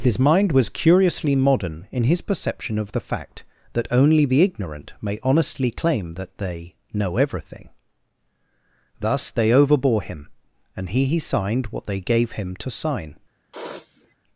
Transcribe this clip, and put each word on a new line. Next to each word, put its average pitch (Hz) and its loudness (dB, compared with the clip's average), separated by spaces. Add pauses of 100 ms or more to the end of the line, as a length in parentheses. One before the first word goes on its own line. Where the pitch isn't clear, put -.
His 117 2
mind 160 2
was 131 4
curiously 170 2
modern 101 0
in 123 -2
his 160 2
perception - -2
of 107 -6
the 117 -4
fact - -10 (300)
that - -4
only 151 4
the 131 2
ignorant 82 -4
may 104 -4
honestly 131 2
claim 104 -2
that 92 -10
they 85 -8 (180)
know 101 0
everything. - -4 (1300)
Thus 113 0
they 110 2
overbore 131 4
him, 78 -12 (440)
and 92 -6
he 123 0
he 151 0
signed 110 -2
what - -10
they 98 -6
gave 117 0
him 92 -8
to 131 -8
sign. 92 -2 (1160)